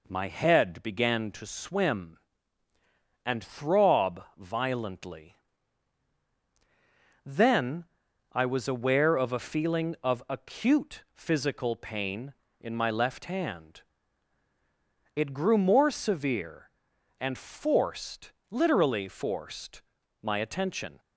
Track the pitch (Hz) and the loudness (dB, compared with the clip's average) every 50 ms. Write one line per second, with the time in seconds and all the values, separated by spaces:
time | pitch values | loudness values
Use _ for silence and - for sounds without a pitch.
0 | _ - 95 92 98 92 - - 160 165 170 151 117 92 82 - - 110 95 95 | _ -6 -6 -4 -4 -4 -6 0 4 6 6 6 4 2 -2 -8 -8 -8 -2 0
1 | 120 117 120 113 110 104 92 - 113 - - - - - 170 202 196 156 120 98 | 0 2 2 0 -2 -6 -8 -10 -14 -12 -12 -12 -12 -6 -2 0 0 0 0 -2
2 | 87 82 82 _ _ _ _ _ _ _ _ _ _ _ _ _ _ _ _ _ | -6 -14 -18 _ _ _ _ _ _ _ _ _ _ _ _ _ _ _ _ _
3 | _ _ _ _ _ 123 123 113 - - - - 151 147 180 208 208 185 147 120 | _ _ _ _ _ -4 -4 -4 -6 -12 -14 -8 -2 2 4 6 6 6 6 6
4 | 98 92 87 90 - - _ - 98 90 113 117 127 131 127 120 113 101 92 87 | 4 0 -2 -8 -16 -20 _ -20 -10 -6 -4 -2 -2 0 -2 -2 -4 -6 -8 -10
5 | - 92 82 80 78 87 _ _ _ _ _ _ _ _ _ _ _ _ _ _ | -12 -14 -14 -14 -16 -20 _ _ _ _ _ _ _ _ _ _ _ _ _ _
6 | _ _ _ _ _ _ _ _ _ _ _ _ _ _ _ _ _ _ _ _ | _ _ _ _ _ _ _ _ _ _ _ _ _ _ _ _ _ _ _ _
7 | _ _ _ _ _ 139 139 151 220 262 247 170 127 120 147 175 170 _ _ _ | _ _ _ _ _ -8 4 4 6 6 6 4 2 0 -4 -6 -8 _ _ _
8 | _ _ _ _ _ _ - 123 127 127 127 131 113 - 131 120 113 131 131 139 | _ _ _ _ _ _ -2 0 0 2 0 -2 -2 -2 -4 0 2 2 4 4
9 | 151 160 165 131 127 120 127 120 - - - 156 156 170 165 165 165 165 165 _ | 4 4 4 2 0 0 -2 -6 -6 -4 -4 -2 -2 0 0 0 -2 -4 -6 _
10 | - 127 127 117 - - 139 - _ - - - - 233 294 294 - - - - | -2 -2 -2 -2 -4 -10 -10 -10 _ -18 -14 -2 2 4 4 4 2 -4 -16 -20
11 | - _ _ - - - 165 147 123 147 - - 131 120 117 - - - 113 104 | -20 _ _ -14 -2 -2 -2 0 0 -2 -4 -2 -4 -4 -4 -4 -8 -8 -6 -4
12 | 101 95 95 107 127 143 - _ _ _ _ _ - 117 113 117 117 113 110 110 | -4 -4 -4 -6 -8 -12 -14 _ _ _ _ _ -10 -6 -2 0 0 0 2 0
13 | 120 131 - - - - 180 190 180 123 90 82 80 80 - - _ _ _ _ | 0 0 -2 -8 -10 -8 -6 -4 -4 -6 -6 -10 -14 -20 -20 -20 _ _ _ _
14 | _ _ _ _ _ _ _ _ _ _ _ _ _ _ _ _ _ _ _ _ | _ _ _ _ _ _ _ _ _ _ _ _ _ _ _ _ _ _ _ _
15 | _ _ _ 147 151 143 135 135 151 208 233 214 190 185 202 262 294 294 - - | _ _ _ -4 -2 -2 -4 -2 2 2 4 4 6 6 6 6 6 4 0 -2
16 | - 220 190 147 135 139 123 104 82 82 78 - - _ _ _ _ _ _ _ | -2 -2 -2 0 0 0 0 -2 -4 -8 -14 -18 -20 _ _ _ _ _ _ _
17 | _ _ _ _ 120 135 131 - - - - - - 302 302 185 107 85 - - | _ _ _ _ -6 -4 -4 -6 -10 -18 -20 -4 0 2 4 4 2 2 -4 -10
18 | - - - - - - _ _ _ _ 202 247 330 320 302 208 165 139 120 104 | -12 -12 -14 -16 -20 -20 _ _ _ _ -2 0 2 4 4 4 4 4 2 -2
19 | 95 92 - - - 120 98 82 78 - - - - - - - _ _ _ _ | -4 -6 -8 -6 -4 -4 -4 -4 -6 -10 -14 -14 -14 -16 -18 -20 _ _ _ _
20 | _ _ _ _ - 110 104 104 110 - - 185 190 185 - - - 82 71 65 | _ _ _ _ -4 -2 -2 -2 -2 -4 -4 -4 -4 -4 -4 -8 -10 -10 -12 -18
21 | _ _ _ | _ _ _